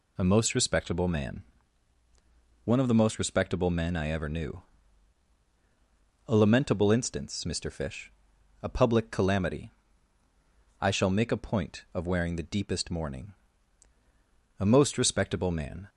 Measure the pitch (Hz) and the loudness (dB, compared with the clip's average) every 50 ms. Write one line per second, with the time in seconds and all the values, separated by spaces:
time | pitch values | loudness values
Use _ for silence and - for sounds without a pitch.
0 | _ _ _ - 95 92 98 113 117 - - 131 - - - 82 - - 87 82 | _ _ _ 0 2 4 4 4 2 2 0 -2 0 0 0 -2 -2 -2 -2 -2
1 | 90 90 87 73 67 53 50 - - _ _ _ _ _ _ _ _ _ _ _ | 0 -2 -2 -4 -4 -6 -10 -12 -16 _ _ _ _ _ _ _ _ _ _ _
2 | _ _ _ _ _ _ _ _ _ _ _ _ _ 107 117 135 135 123 117 113 | _ _ _ _ _ _ _ _ _ _ _ _ _ 0 2 2 2 4 4 4
3 | 110 110 - - 98 - _ 95 95 - - 85 90 90 87 85 82 85 87 82 | 4 4 2 -2 -6 -2 _ 0 0 0 -2 0 0 0 0 0 -2 -2 -2 -2
4 | 76 76 80 80 78 73 76 82 80 - - - - _ _ _ _ _ _ _ | -2 -2 -4 -4 -4 -6 -6 -6 -6 -6 -8 -12 -16 _ _ _ _ _ _ _
5 | _ _ _ _ _ _ _ _ _ _ _ _ _ _ _ _ _ _ _ _ | _ _ _ _ _ _ _ _ _ _ _ _ _ _ _ _ _ _ _ _
6 | _ _ _ _ _ - 110 107 107 104 110 131 143 - 117 95 104 101 107 123 | _ _ _ _ _ 2 4 6 6 6 6 4 4 0 0 2 4 4 4 2
7 | 120 - - 71 69 - - - - 87 78 - - 73 - - 69 71 - - | 2 -4 -8 -8 -10 -8 -10 -8 -6 -6 -6 -6 -8 -10 -6 -6 -8 -8 -8 -12
8 | - - _ _ _ _ _ _ _ _ _ _ - 95 - - 131 113 117 113 | -18 -20 _ _ _ _ _ _ _ _ _ _ -12 -10 0 2 2 4 4 2
9 | 110 - - - 98 92 98 98 90 78 76 73 - - _ _ _ _ _ _ | 0 0 -2 0 0 2 2 0 0 -2 -4 -6 -12 -16 _ _ _ _ _ _
10 | _ _ _ _ _ _ _ _ _ _ _ _ _ _ _ _ - 98 98 - | _ _ _ _ _ _ _ _ _ _ _ _ _ _ _ _ -2 -2 0 2
11 | 101 92 92 104 117 - - 107 - - - 104 80 - - - - _ - 92 | 0 2 2 2 0 0 -2 -4 -4 -4 -4 -4 -4 -4 -10 -18 -20 _ -8 -6
12 | 82 87 92 87 85 85 85 82 80 - - 104 98 - 98 87 - - 90 82 | -4 -2 -2 0 0 -2 -4 -6 -6 -4 -4 -4 -4 -4 -6 -6 -4 -6 -4 -6
13 | 80 76 67 65 60 101 - _ _ _ _ _ _ _ _ _ _ _ _ _ | -6 -6 -8 -12 -14 -16 -20 _ _ _ _ _ _ _ _ _ _ _ _ _
14 | _ _ _ _ _ _ _ _ _ _ _ _ 98 101 117 139 143 - - - | _ _ _ _ _ _ _ _ _ _ _ _ 2 4 6 6 6 4 0 0
15 | - - - 101 98 - - 87 95 90 85 80 73 60 52 87 98 - _ | -2 0 0 -2 -2 -2 -2 -4 -2 -2 -2 -4 -6 -8 -12 -14 -16 -16 _